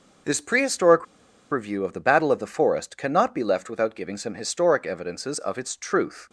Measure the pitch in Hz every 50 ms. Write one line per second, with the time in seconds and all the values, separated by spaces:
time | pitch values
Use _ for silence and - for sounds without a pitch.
0 | _ _ _ _ _ 147 143 - - - 226 254 277 254 - - 190 170 165 165
1 | - _ _ _ _ _ _ _ _ _ 147 127 104 104 101 98 95 90 - 92
2 | 80 127 139 160 156 143 123 104 107 - - - 151 110 80 76 - - - -
3 | - 139 143 185 233 247 - 151 117 101 92 92 - - 113 110 113 110 - -
4 | 92 82 101 104 - 117 98 98 110 - - - 175 175 151 127 - 80 92 82
5 | 85 87 87 - - 131 147 - - - 95 127 131 - - _ - - - 185
6 | 101 - - - - _